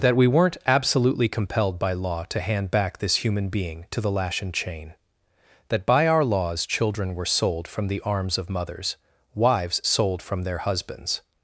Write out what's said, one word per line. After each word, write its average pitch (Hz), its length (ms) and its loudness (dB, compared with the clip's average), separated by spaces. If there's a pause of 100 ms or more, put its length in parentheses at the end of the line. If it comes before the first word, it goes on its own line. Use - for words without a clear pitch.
That 123 140 6
we 127 100 8
weren't 165 400 4
absolutely 131 640 4
compelled 98 480 0
by 92 160 -2
law 90 360 -4
to 104 120 -4
hand 98 300 -2
back 101 260 0
this - 200 -2
human 101 320 -2
being 87 420 -4
to 117 100 -4
the 104 80 0
lash 95 320 -2
and 95 100 -6
chain? 80 440 -8 (760)
That 104 160 -2
by 143 220 4
our 160 180 4
laws 90 400 0
children 104 480 -2
were 90 120 -4
sold 85 420 -2
from 104 200 -4
the 98 140 -2
arms 95 380 -2
of 90 100 -8
mothers, 90 480 -6 (380)
wives 104 480 2
sold 95 380 0
from 92 220 -4
their 90 160 -4
husbands? - 640 -4 (220)